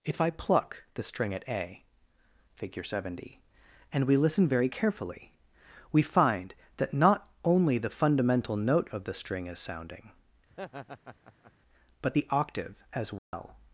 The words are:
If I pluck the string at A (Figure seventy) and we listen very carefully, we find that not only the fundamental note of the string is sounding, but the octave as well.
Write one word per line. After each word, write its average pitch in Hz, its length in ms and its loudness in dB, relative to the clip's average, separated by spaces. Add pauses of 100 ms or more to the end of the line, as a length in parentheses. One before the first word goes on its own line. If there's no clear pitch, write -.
If - 160 -6
I 165 120 2
pluck - 520 0 (120)
the - 80 -4
string - 280 -4
at 95 160 -6
A 95 360 -6 (720)
(Figure 92 280 -8
seventy) 92 600 -8 (500)
and 135 120 2
we 139 120 6
listen 160 300 4
very 127 200 2
carefully, - 680 -4 (580)
we 156 100 6
find 113 540 2 (220)
that 135 140 -2
not 175 380 2 (160)
only 170 320 4
the 110 140 -2
fundamental 127 680 2
note 123 340 0
of 101 120 -6
the 92 100 -6
string 92 320 -6
is 87 140 -8
sounding, 85 500 -10 (1900)
but 135 140 -2
the 143 160 0
octave 139 600 -2
as 113 220 -4
well. - 420 -12 (180)